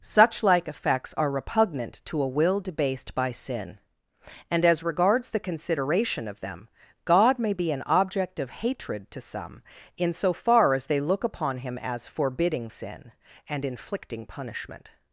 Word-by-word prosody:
Such 220 +2 +6
like 180 -5 +4
effects 140 -3 -1
are 150 -2 0
repugnant 140 - -1
to 155 - -2
a 135 - 0
will 160 +9 +2
debased 150 -9 -3
by 130 0 -1
sin, 120 - -4 0.7
and 170 0 +2
as 170 -2 +6
regards 180 +9 +2
the 215 - -1
consideration 165 - -1
of 105 0 -10
them, 95 +3 -10 0.4
God 210 +10 +6
may 220 -4 0
be 175 -4 -2
an 135 -3 -4
object 190 0 +1
of 130 -2 -7
hatred 225 - -4
to - - -6
some, - - -6 0.4
in 175 -1 0
so 180 +2 +1
far 230 - +5
as 135 0 -1
they 145 -2 +1
look 185 +7 -1
upon 155 - -3
Him 125 -1 -7
as 120 -1 -4
forbidding 140 -4 -2
sin, - - -4 0.4
and 145 -1 -4
inflicting 125 - -7
punishment. - - -10
160 Hz, 165 wpm, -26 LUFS, 130-190 Hz, 0.7 s, Such